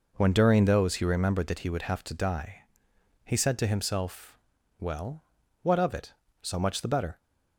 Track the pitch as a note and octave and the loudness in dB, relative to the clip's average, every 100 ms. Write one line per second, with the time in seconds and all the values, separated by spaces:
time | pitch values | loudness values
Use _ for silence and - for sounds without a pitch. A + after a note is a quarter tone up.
0 | _ - F#2+ F#2+ A2+ G#2+ G2 G2+ F#2 - | _ 2 4 6 6 6 6 4 2 0
1 | F2 F2 F#2 F#2+ E2 E2+ F2+ E2+ - F#2 | 0 2 2 0 -2 -4 -4 -4 -4 -6
2 | - D#2+ F#2+ E2+ E2 - _ _ _ _ | -6 -6 -4 -4 -8 -16 _ _ _ _
3 | _ _ - A#2+ C#3 B2+ A2 G#2 - G2 | _ _ -6 -2 -2 0 -2 -2 -2 -4
4 | F#2 - - _ _ _ _ _ F2 D2+ | -4 -10 -20 _ _ _ _ _ -8 -6
5 | G2+ D#3 _ _ _ _ F3 F3+ F3+ D2+ | -8 -12 _ _ _ _ -2 0 0 -4
6 | - _ _ _ - F2+ F#2+ - A#2+ C#3 | -12 _ _ _ -8 -2 -2 -2 -4 -2
7 | F2 - _ _ _ | -4 -10 _ _ _